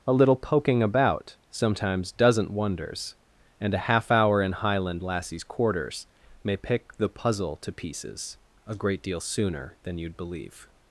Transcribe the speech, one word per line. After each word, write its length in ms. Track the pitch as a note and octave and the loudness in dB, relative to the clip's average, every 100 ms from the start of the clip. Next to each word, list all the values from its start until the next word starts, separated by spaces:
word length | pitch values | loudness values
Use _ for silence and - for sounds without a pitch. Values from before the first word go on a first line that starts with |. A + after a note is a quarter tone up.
| - | 2
"A 60 | |
little 220 | C3 C3+ | 6 6
'poking 460 | C3 - D3+ C#3+ A#2+ | 6 2 2 4 2
about' 560 | A2 B2 B2+ D#2+ - - _ | 4 4 2 2 -6 -20 _
sometimes 600 | - A2+ G2+ G2+ F#2 F#2 | -2 0 2 0 0 -4
doesn't 400 | - A#2+ A2 G2 | 4 4 4 -2
wonders, 640 | G2+ G#2 F2 D#2 - - - _ _ _ _ | -2 -2 -2 -6 -10 -12 -16 _ _ _ _
and 140 | G#2 | -2
a 40 | F#2+ | -2
half 320 | - A2+ - | 2 2 4
hour 320 | A2+ G#2+ G2+ | 4 6 4
in 120 | F#2+ | 2
Highland 500 | F#2 G#2+ G2 F#2 F2 | -2 -2 0 -2 -4
Lassie's 400 | F2+ F2+ - E2 | -4 -4 -6 -12
quarters 640 | - - A2+ F2 C#2+ - - _ - - | -10 0 0 0 -6 -10 -16 _ -20 -8
may 140 | G#2 G2 | -4 -4
pick 380 | - A#2+ - - | -2 -4 -4 -4
the 120 | G#2 | -4
puzzle 480 | - A#2+ G2+ F2 D2 | 0 -2 0 -4 -6
to 140 | - | -10
pieces 640 | - E2+ D2 - - - - _ _ | -8 -10 -10 -12 -10 -12 -14 _ _
a 100 | - | -12
great 280 | G#2 G2+ F#2+ | -4 -2 -2
deal 160 | G2 E2+ | -4 -6
sooner 580 | - - G2+ D2+ C2+ - | -4 -2 -2 -2 -10 -12
than 140 | - E2+ | -8 -6
you'd 200 | E2 E2 | -8 -8
believe. 500 | F2 E2+ G1+ - - _ _ | -10 -10 -12 -16 -20 _ _